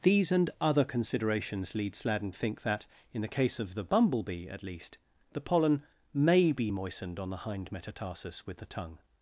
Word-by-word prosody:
These 190 -1 +6
and 180 -2 +5
other 150 -2 +5
considerations 110 -5 -1
lead 100 -2 -2
Sladen 105 -4 -1
think 105 +4 -4
that, 105 -2 -1 0.3
in 110 -3 -4
the - - -2
case 130 0 +1
of 100 -5 -5
the 105 +1 -4
bumblebee 110 - +2
at 100 +1 -11
least, 90 -3 -10 0.3
the 145 - -4
pollen 155 -2 +4 0.3
"may 165 +3 +6
be 120 -6 -1
moistened 95 -2 -5
on 95 -1 -5
the 95 - -5
hind 95 -3 -7
metatarsus - - -8
with - - -9
the - - -12
tongue." 80 -1 -8
110 Hz, 180 wpm, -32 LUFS, 95-145 Hz, 0.3 s, These